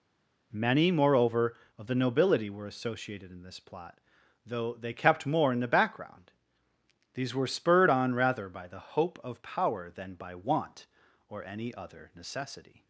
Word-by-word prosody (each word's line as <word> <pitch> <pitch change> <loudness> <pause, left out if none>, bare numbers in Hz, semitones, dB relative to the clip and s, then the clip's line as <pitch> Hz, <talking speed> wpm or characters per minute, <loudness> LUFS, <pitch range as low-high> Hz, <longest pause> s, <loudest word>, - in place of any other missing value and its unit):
Many, 125 - +3
moreover, 120 -6 +3 0.2
of 110 - -16
the 125 - -3
nobility 125 - +3
were 105 +1 -11
associated 100 -2 -10
in 90 -1 -18
this 90 -1 -15
plot, - - -18 0.5
though 115 0 -5
they 120 0 -9
kept 160 +3 +3
more 145 -3 +2
in 120 - -1
the 125 - -2
background. - - 0 0.8
These 130 0 -5
were 135 -1 -1
spurred 175 +8 +5
on 130 -1 +2
rather 125 -5 +1
by 90 -1 -14
the 95 +1 -16
hope 155 - -3
of 125 -2 -11
power 85 -1 -3
than 95 +1 -13
by 90 0 -14
want 90 - -4 0.4
or - - -12
any 110 +5 -9
other - - -16
necessity. - - -11
120 Hz, 160 wpm, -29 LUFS, 100-130 Hz, 0.8 s, spurred